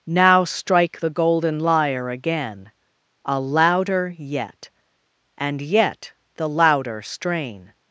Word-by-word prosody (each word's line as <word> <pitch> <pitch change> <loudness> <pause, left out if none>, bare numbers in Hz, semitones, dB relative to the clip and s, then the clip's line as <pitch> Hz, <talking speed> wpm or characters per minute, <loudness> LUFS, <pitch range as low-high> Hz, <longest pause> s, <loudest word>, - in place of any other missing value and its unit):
Now 185 +2 +6
strike 175 -1 0
the 165 -1 -2
golden 165 -1 0
lyre 150 -6 +1
again: 125 -7 -5 0.5
A 135 -1 -2
louder 180 +6 +1
yet, 145 -2 -8 0.7
and 145 0 -4
yet 195 +8 0 0.2
the 160 -2 -4
louder 145 -8 +2
strain. 125 - -7
160 Hz, 105 wpm, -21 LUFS, 135-175 Hz, 0.7 s, Now